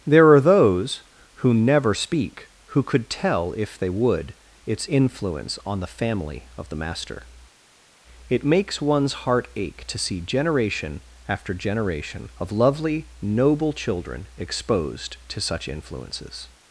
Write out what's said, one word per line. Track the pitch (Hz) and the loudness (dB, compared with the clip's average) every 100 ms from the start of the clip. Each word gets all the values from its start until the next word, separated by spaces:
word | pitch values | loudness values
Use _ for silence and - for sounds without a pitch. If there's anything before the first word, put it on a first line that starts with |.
There | - 156 156 | 6 8 10
are | 147 | 10
those, | 139 202 120 90 120 - - - - | 8 6 6 4 -2 -8 -14 -20 -20
who | - 127 | 0 2
never | 113 117 147 117 | 4 4 4 2
speak, | 98 - 170 101 - - - - | -2 -2 -2 -4 -8 -20 -20 -2
who | 143 | -2
could | - 135 113 | 0 -2 -2
tell, | - 190 107 87 | -4 0 0 -2
if | 107 107 - | -4 -6 -4
they | 92 | -4
would, | 95 120 85 76 - - - - | 0 0 0 -4 -14 -20 -14 -6
its | 110 | -6
influence | - 139 131 - 98 76 50 - | 0 2 2 0 -6 -4 -8 -10
on | 98 101 | -6 -6
the | 90 | -6
family | - 117 104 76 64 - - | -4 -4 -2 -6 -10 -14 -16
of | - | -12
the | 78 | -8
master. | 80 82 - 52 - - - _ _ _ _ _ - - - | -8 -8 -10 -14 -16 -20 -20 _ _ _ _ _ -20 -20 -2
It | 127 | 0
makes | 143 175 208 - | 2 2 0 -4
one's | 147 147 139 - | 0 2 0 -2
heart | - 123 113 | 0 0 0
ache | 110 87 - - | -8 -8 -8 -10
to | 107 | -8
see | - 92 | -6 -6
generation | 87 127 160 143 107 - 78 71 - - - | -4 -2 0 0 0 -4 -8 -10 -16 -18 -8
after | 101 - | -6 -6
generation | 87 104 107 101 78 - - - - | -6 -2 -2 -2 -4 -8 -12 -14 -10
of | 92 | -6
lovely, | 104 127 147 160 156 156 - | 2 2 2 -4 -4 -8 -8
noble | 104 107 139 151 156 | -2 2 2 2 0
children | 147 - 90 82 64 98 - | -2 -4 -4 -6 -12 -14 -12
exposed | 95 - - 104 73 60 - - - | -8 -8 -2 -2 -2 -8 -14 -16 -12
to | - | -8
such | - 82 - | -6 -6 -6
influences. | 73 - 67 60 - - - - - _ | -10 -10 -14 -12 -14 -14 -16 -18 -20 _